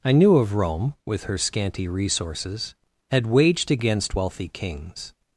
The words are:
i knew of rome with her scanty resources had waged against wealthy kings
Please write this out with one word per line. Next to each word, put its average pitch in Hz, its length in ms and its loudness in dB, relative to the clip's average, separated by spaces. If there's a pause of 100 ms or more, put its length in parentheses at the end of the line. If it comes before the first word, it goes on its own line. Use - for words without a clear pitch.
i 131 100 4
knew 180 240 8
of 104 180 2
rome 95 400 -2 (100)
with 107 200 -4
her 98 120 -4
scanty 95 500 -4
resources 92 840 -4 (380)
had 127 160 0
waged 151 420 2
against 110 480 -2
wealthy 92 320 -4
kings - 680 -12 (240)